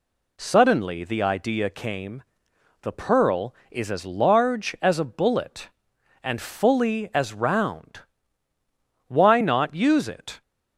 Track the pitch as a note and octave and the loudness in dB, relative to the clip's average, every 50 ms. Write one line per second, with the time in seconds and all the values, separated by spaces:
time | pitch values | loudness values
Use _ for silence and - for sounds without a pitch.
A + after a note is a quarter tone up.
0 | _ _ _ _ _ _ _ _ - - - G3+ B3+ C4 A3 B2+ G2 F2+ F2 E2+ | _ _ _ _ _ _ _ _ -6 2 4 6 6 6 4 0 -2 -4 -6 -6
1 | F2 F#2 A2+ A2 G2+ G2 G2 F#2+ - A2+ A2 G#2+ G#2 G2 _ - - A#2 G2+ F#2+ | -6 -4 -2 0 0 0 0 -2 -4 -4 -2 -2 -2 -4 _ -6 -8 -8 -8 -8
2 | F#2+ G2 A2 C3+ - _ _ _ _ _ _ _ _ _ _ _ - G#2+ - - | -10 -12 -14 -16 -18 _ _ _ _ _ _ _ _ _ _ _ -10 -10 -10 -8
3 | - - A3 C4 A3 B2+ F#2 F2 G2 B2+ _ _ _ _ - B2 A2+ G2 G2+ F2 | -2 0 2 2 4 2 0 -2 -4 -8 _ _ _ _ -8 -8 -6 -4 -6 -6
4 | E2+ F#2+ F2+ G2 A#2 F3 G#3 A3+ A#3+ B3+ B3 A3+ G3 - - _ - F#3 E3+ D3+ | -6 -8 -2 0 4 4 4 4 4 0 -4 -4 -8 -10 -8 _ 0 0 0 0
5 | D#3+ B2+ - - E3+ A#3 B3 E3 - - _ - - - _ _ _ _ _ _ | -4 -6 -4 0 0 0 0 0 -4 -6 _ -20 -20 -20 _ _ _ _ _ _
6 | _ _ _ _ - B2+ A#2+ A#2 - - - - - A#3+ C4+ B3+ A#3+ A3+ A3 A3 | _ _ _ _ -6 -6 -6 -6 -6 -14 -6 2 2 4 4 4 2 0 -2 -4
7 | G#3+ - - C#3+ C3+ G#2+ G#2+ G#2 A2+ C3 F3+ A3 G#3 C3+ E2+ D#2 - _ - - | -6 -2 -2 -2 -2 -2 -4 -2 -2 0 0 0 -2 -2 -6 -10 -16 _ -20 -20
8 | - _ _ _ _ _ _ _ _ _ _ _ _ _ _ _ _ _ _ _ | -20 _ _ _ _ _ _ _ _ _ _ _ _ _ _ _ _ _ _ _
9 | _ _ B2+ D3 F#3 G#3 A3+ A#3+ A3+ E3+ B2 B2 D3 D3 - E3 A3+ C#4+ D#4 D4 | _ _ 2 4 6 6 6 4 2 2 2 2 0 -2 -2 0 2 2 2 2
10 | E3+ A2+ - - _ - - - _ _ _ _ _ _ _ | 0 -4 -10 -12 _ -18 -20 -20 _ _ _ _ _ _ _